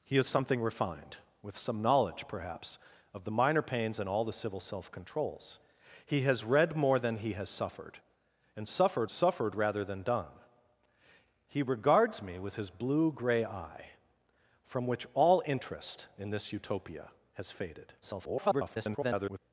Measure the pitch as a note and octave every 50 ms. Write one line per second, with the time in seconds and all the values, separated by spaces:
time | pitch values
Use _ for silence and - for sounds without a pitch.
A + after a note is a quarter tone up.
0 | _ - C3+ C3+ C3 - - C#3 C3 - C3+ A#2+ A2+ A2+ - - A2+ F#2 D#2+ C#2+
1 | - - - - - _ _ _ - G#2 F#2+ - - - A#2 G#2+ G#2+ A#2 C#3 C#3
2 | A2+ F2 D#2+ - - - - F#2+ E2+ F2+ E2 - - - - - - - - -
3 | _ _ - G2+ F2+ A2 A2 A2+ B2 C#3+ D#3+ D#3 - - C3 A#2+ A2+ A2 A2 -
4 | G2+ F#2+ G2 G#2+ A2+ A2+ G#2+ - - A2 F#2+ F#2+ - - G#2+ F#2+ F2 - - G2+
5 | F2+ - - D3+ C#3+ F#2+ D2+ - - - - - _ _ _ _ _ - - -
6 | - - D3 C#3+ C3 C#3 C3 - A2 A2 C3 D3 E3 E3 D3+ D#3 C#3+ C3+ C3+ B2+
7 | A#2+ A#2 A2+ G#2 G#2+ A2+ F#2+ G2 F#2+ - - - A2 F#2 - - D#2+ E2 - -
8 | _ _ _ _ _ _ _ _ _ _ _ G#2+ G#2+ - - - F3+ G3 - C3+
9 | A2+ G#2 - - F3 F3+ F#3 - B2 G#2+ F#2 G#2 G#2+ G#2+ G2 G#2 G2+ G2 G2 F#2+
10 | F#2 A#2 A#2+ A2 E2+ C#2 - - - _ _ _ _ _ _ _ _ _ _ _
11 | _ - - - _ _ _ _ _ _ - C#3+ C#3+ B2+ C3 A2 G2+ C#3+ D#3 G3+
12 | A3+ A3+ - - G#2 F#2 F2 F#2 F#2+ G2+ - - G#2 F2+ - - A#2 C3 C#3 D#3
13 | E3 D#3+ C#3+ A#2 A#2 B2 A#2+ A#2 A2 G2 G#2+ F#2+ E2 D#2 - - - - - _
14 | _ _ _ _ _ _ _ _ _ _ _ _ _ _ - B2+ B2 B2 B2 -
15 | - - - B2+ D3+ E3+ F#3 F3 - D3+ C#3 B2 - - F2 D2 - - - -
16 | - - _ - G2 G#2 G#2 G#2 - - G#2+ G2+ - - G#2 F#2+ - - D#2+ D2
17 | - - - _ _ _ _ - G2 - - - G#2 E2+ - - - - - _
18 | - - G#2 F#2+ - - - C4 - G#3 - C#3 G2+ - - A2+ - G#2+ G#2+ -
19 | C#3+ B2 G#2+ G2 G2 G2 G2 F#2+ _ _